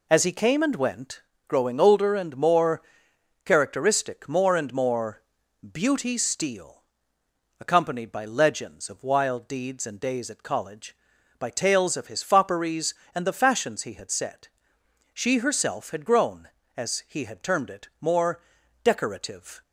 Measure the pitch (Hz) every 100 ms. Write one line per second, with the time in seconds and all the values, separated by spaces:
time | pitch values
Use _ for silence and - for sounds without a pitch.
0 | _ 160 180 - 220 285 311 196 127 95
1 | 131 - _ _ _ 139 123 123 196 202
2 | 202 202 170 127 156 165 165 160 _ _
3 | _ _ _ _ - 165 131 - 180 208
4 | - - - 160 190 175 139 131 127 117
5 | 110 - _ _ _ _ 107 120 240 277
6 | 247 240 - - 151 107 73 _ _ _
7 | _ _ _ _ _ _ - 175 156 123
8 | 113 - 107 117 151 - 104 76 - 95
9 | 131 139 135 123 117 135 127 131 117 101
10 | 131 127 107 107 - 135 95 107 - _
11 | _ _ _ _ 120 - 190 196 180 143
12 | - 110 - 196 190 170 165 160 151 -
13 | _ 175 180 - 262 247 127 104 127 104
14 | - - 107 - - _ _ _ _ _
15 | _ - 233 254 262 - 123 98 - 156
16 | 147 233 139 87 82 _ _ - 117 -
17 | _ 160 110 110 - 180 104 98 - _
18 | 156 170 170 165 _ _ _ _ 233 208
19 | 120 95 - 92 - - _